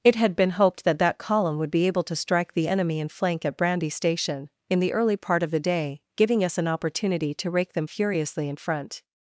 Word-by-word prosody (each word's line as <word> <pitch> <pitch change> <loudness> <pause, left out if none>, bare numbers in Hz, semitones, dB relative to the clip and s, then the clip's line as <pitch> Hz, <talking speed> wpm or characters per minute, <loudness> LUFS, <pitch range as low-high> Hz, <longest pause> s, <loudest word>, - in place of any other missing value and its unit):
It 240 -1 +8
had 225 -5 +2
been 185 0 +4
hoped 185 -1 +3
that 165 -4 +3
that 175 -1 +3
column 185 -8 0
would 155 -1 -2
be 170 +3 +2
able 185 -1 +1
to 165 0 -6
strike 175 +2 0
the 165 -2 0
enemy 170 -4 0
in 155 0 -4
flank 170 -1 -2
at 145 - -2
Brandy 175 -2 0
Station, 150 -3 -2 0.2
in 185 0 +2
the 180 0 +1
early 225 -2 +2
part 175 -3 0
of 165 - -2
the 160 - +1
day, 150 -4 -2
giving 215 -1 +4
us 175 -2 -1
an 170 -2 0
opportunity 160 0 -1
to 175 +2 -4
rake 180 +1 0
them 165 -3 -2
furiously 160 -5 -2
in 140 - -6
front. 155 -2 -5
175 Hz, 235 wpm, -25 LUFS, 160-185 Hz, 0.2 s, It